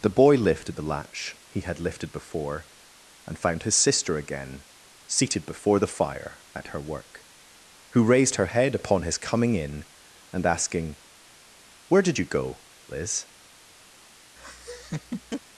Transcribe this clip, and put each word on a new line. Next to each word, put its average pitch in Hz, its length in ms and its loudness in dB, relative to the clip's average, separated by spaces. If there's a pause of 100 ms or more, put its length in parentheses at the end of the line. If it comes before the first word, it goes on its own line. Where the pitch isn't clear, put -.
The 107 80 2
boy 131 260 8
lifted 95 420 0
the 80 60 -8
latch 76 540 -8 (140)
he 98 100 -6
had 87 180 -8
lifted 85 340 -6
before, 76 560 -8 (580)
and 80 120 -10
found 82 260 -2
his 110 120 0
sister - 400 2
again 69 480 -10 (420)
seated - 380 0
before 101 340 2
the 98 100 4
fire 71 560 -6 (100)
at - 140 -10
her 78 120 -8
work. 73 460 -12 (640)
Who 117 160 4
raised 127 300 6
her 98 100 4
head 117 300 2
upon 95 260 0
his 80 160 -4
coming 117 380 0
in 73 280 -6 (480)
and 90 140 -2
asking: 82 500 0 (920)
'Where 190 140 6
did 170 160 0
you 92 100 -2
go, 65 340 -4 (260)
Liz? - 400 -8 (2250)